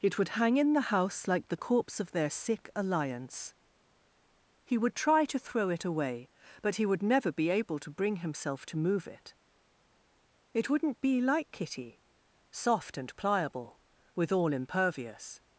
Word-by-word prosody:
It 200 - +2
would 200 - +2
hang 235 +3 +4
in 290 +1 +5
the 290 -3 +3
house 195 -2 +1
like 180 -2 +1
the 170 - -2
corpse 240 +5 0
of 200 -4 -4
their 155 -4 0
sick 225 +5 -3
alliance. 150 -11 -3 1.1
He 245 - +1
would 240 +2 +1
try 310 0 +5
to 275 - -2
throw 225 -6 -1
it 170 +1 -2
away, 135 -8 -2 0.4
but 210 -2 +1
he 220 -1 +2
would 195 0 +1
never 230 -4 +4
be 160 +3 +1
able 190 -5 0
to 150 - -11
bring 200 +7 -1
himself 150 -5 -5
to 160 - -7
move 180 +3 +1
it. - - -17 1.2
It 230 +4 +1
wouldn't 300 -3 +1
be 265 -2 +3
like 280 +5 +2
Kitty, 130 - -8 0.5
soft 230 -4 0
and 130 -3 -8
pliable, 165 - -1 0.4
withal 170 -3 +2
impervious. 135 - -2
190 Hz, 160 wpm, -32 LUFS, 155-230 Hz, 1.2 s, in